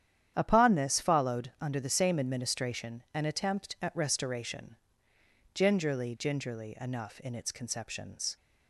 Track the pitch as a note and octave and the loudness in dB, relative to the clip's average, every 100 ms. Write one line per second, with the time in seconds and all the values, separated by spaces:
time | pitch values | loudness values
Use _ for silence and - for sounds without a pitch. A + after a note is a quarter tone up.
0 | _ _ _ - - A3 A#3+ E3+ C#3 - | _ _ _ -4 6 8 8 6 2 0
1 | - D#3 B2+ A#2+ B2+ _ D3+ C#3 B2+ - | 4 4 4 -2 -6 _ -4 -4 -2 2
2 | F#3 E3 C3 C3 B2 - B2 A#2 A#2 A#2 | 2 2 0 -2 -2 -2 -4 -4 -10 -14
3 | _ D#3 D3+ - G3 G3 - - - E3 | _ -4 -2 -2 -2 -2 -6 -8 -6 -2
4 | C#3+ - C3 B2 A#2 - - A#2 _ _ | -2 -2 -2 -4 -8 -10 -14 -20 _ _
5 | _ _ _ _ _ - G3 G3+ D#3 C3 | _ _ _ _ _ 2 4 4 2 0
6 | B2 A#2 D3 C#3+ B2+ A2+ A2 - B2 B2+ | -4 -4 -2 -2 -4 -8 -10 -8 -6 -6
7 | G#2 - B2+ A#2+ - - A#2+ A#2 A2 - | -8 -10 -8 -6 -8 -8 -8 -6 -8 -10
8 | G2+ F#2 - - _ _ | -12 -8 -8 -8 _ _